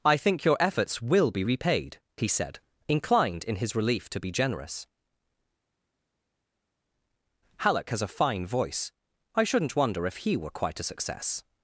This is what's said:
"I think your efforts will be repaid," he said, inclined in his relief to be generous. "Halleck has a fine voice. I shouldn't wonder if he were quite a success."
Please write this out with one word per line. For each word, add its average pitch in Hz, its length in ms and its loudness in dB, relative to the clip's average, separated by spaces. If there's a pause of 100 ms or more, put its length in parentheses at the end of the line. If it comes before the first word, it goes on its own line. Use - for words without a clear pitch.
"I 151 120 6
think 185 280 0
your 151 140 6
efforts - 420 0
will 135 300 4
be 95 120 0
repaid," 117 580 0 (180)
he 113 100 0
said, 73 320 -2 (280)
inclined 147 580 2
in 110 120 -2
his 104 180 -4
relief 110 340 0
to 101 100 -6
be 92 120 -4
generous. 107 560 -4 (2750)
"Halleck 156 320 2
has 104 120 0
a 98 40 0
fine 107 380 0
voice. 101 460 -2 (440)
I 220 100 4
shouldn't 190 320 0
wonder 101 280 0
if 92 120 -4
he 214 180 0
were 78 160 -4
quite - 280 -4
a 85 40 -8
success." - 600 -8 (180)